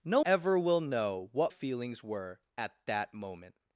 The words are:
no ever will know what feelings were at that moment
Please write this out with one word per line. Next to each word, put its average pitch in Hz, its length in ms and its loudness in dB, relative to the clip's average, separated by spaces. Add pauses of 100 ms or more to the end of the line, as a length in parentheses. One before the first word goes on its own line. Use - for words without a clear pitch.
no 233 200 4
ever 185 340 4
will 170 220 4
know 107 540 -2
what 156 200 2
feelings 123 560 -6
were 95 360 -8 (160)
at 110 200 -8 (100)
that 107 260 -2
moment 92 440 -12 (200)